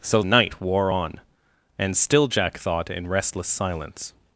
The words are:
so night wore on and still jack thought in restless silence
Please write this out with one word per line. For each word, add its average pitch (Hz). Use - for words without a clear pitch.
so 110
night 101
wore 95
on 85
and 98
still 147
jack 95
thought 85
in 87
restless 92
silence -